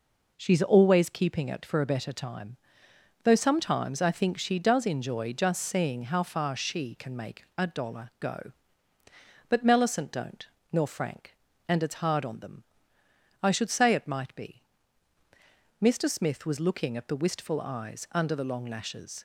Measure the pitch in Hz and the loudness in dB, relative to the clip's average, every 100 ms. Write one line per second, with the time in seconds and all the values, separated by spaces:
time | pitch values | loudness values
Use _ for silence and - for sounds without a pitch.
0 | _ _ _ _ - 170 180 196 190 180 | _ _ _ _ 2 4 8 8 10 6
1 | 175 - 175 - 131 131 - 160 135 135 | 4 0 -2 -2 -6 -8 -2 -2 0 -2
2 | - 127 127 117 107 127 _ _ - - | -4 -8 -10 -10 -14 -16 _ _ -20 -20
3 | _ _ 233 226 277 311 - 131 123 139 | _ _ 4 6 6 2 0 -2 -2 0
4 | 175 - 185 - - 185 196 254 233 143 | 0 2 -2 -2 -4 0 4 2 2 -2
5 | 127 117 113 123 185 175 - 185 160 123 | -2 -4 -4 0 0 0 -2 0 0 -2
6 | 127 180 175 165 147 131 - 180 127 113 | -4 -2 -2 -4 -4 -4 -6 -4 -6 -8
7 | 131 123 110 - _ - 180 156 117 117 | -10 -8 -10 -12 _ -4 -2 -2 -6 -8
8 | 117 _ 139 - - _ _ _ _ _ | -14 _ -8 -8 -14 _ _ _ _ _
9 | - - - - _ 233 240 240 240 - | -20 -20 -20 -20 _ 2 6 6 4 0
10 | 143 127 - - - _ _ 165 147 - | -6 -8 -8 -14 -20 _ _ 0 0 -2
11 | 131 - - _ _ _ - 170 156 - | -6 -6 -20 _ _ _ -2 0 0 -2
12 | 165 151 135 110 101 98 _ _ _ _ | 0 0 -2 -10 -14 -18 _ _ _ _
13 | _ _ _ _ 196 185 226 - 247 175 | _ _ _ _ 0 2 -2 4 4 4
14 | - 135 131 - 117 - _ _ _ _ | 0 -8 -8 -12 -14 -16 _ _ _ _
15 | _ _ _ _ _ _ _ _ 214 - | _ _ _ _ _ _ _ _ 2 2
16 | 302 - 170 135 160 143 170 - 139 117 | -2 0 -2 -2 -4 0 -2 -2 -4 -4
17 | - 143 175 - - 151 139 123 110 117 | -6 -2 -2 -4 -6 -4 -4 -8 -8 -12
18 | - 175 160 147 131 123 120 113 - 110 | -6 -2 -2 -2 -2 -4 -6 -8 -10 -12
19 | 92 - | -14 -14